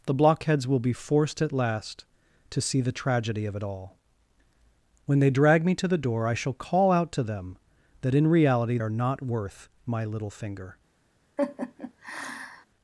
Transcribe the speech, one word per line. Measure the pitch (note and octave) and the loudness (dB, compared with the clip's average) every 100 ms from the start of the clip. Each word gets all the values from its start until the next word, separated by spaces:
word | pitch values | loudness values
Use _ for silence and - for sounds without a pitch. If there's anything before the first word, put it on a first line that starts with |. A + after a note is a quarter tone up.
The | - | -2
blockheads | C3+ D3+ D#3+ - D3+ B2 | 4 4 4 0 0 2
will | C3+ | 0
be | A#2+ | 0
forced | A2+ - D3 D3+ - | -4 0 0 2 -2
at | D#3 | -2
last | C3+ A#2+ A2 - - _ _ _ _ _ | 0 -2 -2 -8 -18 _ _ _ _ _
to | - | -4
see | - C#3 | -2 0
the | B2 | -2
tragedy | - C3+ B2 A2 G#2 | -4 -2 0 0 -4
of | G#2+ | -4
it | G2+ | -6
all! | G2+ F#2+ F#2 _ _ _ _ _ _ _ _ _ _ _ | -6 -8 -14 _ _ _ _ _ _ _ _ _ _ _
When | - C#3+ | 0 4
they | C#3 | 4
drag | C3 D3+ E3 | 6 6 6
me | E3+ | 4
to | F3+ F3+ | 0 0
the | F3 | 0
door | B2+ A2+ A2+ | 0 -2 -2
I | |
shall | A#2 C#3 | -2 -4
call | B2 - F3 G3 | -8 -2 2 4
out | F3 E3+ | 2 0
to | - | -4
them | A2 G2+ F#2 F#2 _ _ _ _ | -4 -6 -8 -14 _ _ _ _
that | B2+ | 0
in | C#3 D#3 | 2 6
reality | E3+ D3 B2 A#2 B2 | 6 6 4 0 -2
are | A2 | -2
not | A2 B2 C3+ | -2 -2 -2
worth | C3 A#2 G2 - - _ - | -4 -4 -6 -12 -20 _ -6
my | A#2 | -4
little | A2 G#2+ G#2 | -4 -6 -8
finger. | - A2 G2 F#2 - _ _ _ _ _ - C#4+ - B3+ - - _ - - - - - - _ _ | -8 -10 -10 -14 -18 _ _ _ _ _ -4 -4 -4 -12 -12 -18 _ -16 -14 -12 -14 -16 -20 _ _